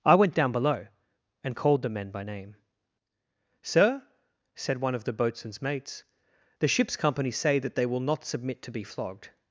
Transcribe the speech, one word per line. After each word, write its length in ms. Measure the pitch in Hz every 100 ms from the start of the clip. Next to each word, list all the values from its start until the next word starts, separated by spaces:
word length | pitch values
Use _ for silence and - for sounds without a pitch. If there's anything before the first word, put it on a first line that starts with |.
I 100 | 147
went 180 | 180 196
down 180 | 160 143
below 360 | 120 143 117 - _ _ _ _ _
and 120 | 135
called 260 | 123 147 139
the 80 | 127
men 220 | 107 98
by 120 | 98
name. 340 | 101 104 98 104 _ _ _ _ _ _ _ _ _ _
"Sir," 420 | - 160 208 269 _ _ _ _ _
said 240 | - - 127
one 160 | 131
of 80 | 123
the 100 | 107
boatswain's 480 | 110 120 - 113 101
mates, 420 | 135 143 - - _ _ _ _ _ _
"the 80 | 143
ship's 300 | - 247 -
company 340 | 151 139 135
say 280 | - 156 143
that 160 | 131
they 120 | - 123
will 140 | 127
not 240 | 131 151
submit 380 | - 127 127 127
to 80 | -
be 120 | 113
flogged." 480 | 98 - 104 95 - _ _